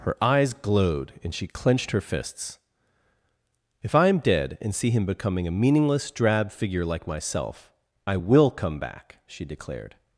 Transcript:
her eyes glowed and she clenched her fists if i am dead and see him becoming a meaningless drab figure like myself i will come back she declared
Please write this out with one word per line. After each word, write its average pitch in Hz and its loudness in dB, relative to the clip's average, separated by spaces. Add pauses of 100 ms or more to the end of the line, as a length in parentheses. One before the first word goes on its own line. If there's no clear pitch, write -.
her - -2
eyes 135 2
glowed 92 0 (100)
and 85 -6
she - -6
clenched - 0
her 104 0
fists - -8 (1200)
if 110 0
i 175 6
am 190 4
dead 78 2
and 104 -4
see 120 -2
him 113 2
becoming 90 -2
a 87 -2
meaningless 143 2
drab 107 0
figure 92 -2
like 82 -4
myself - -8 (340)
i 98 0
will 120 4
come 78 -6
back - -12 (100)
she - -12
declared 65 -12 (240)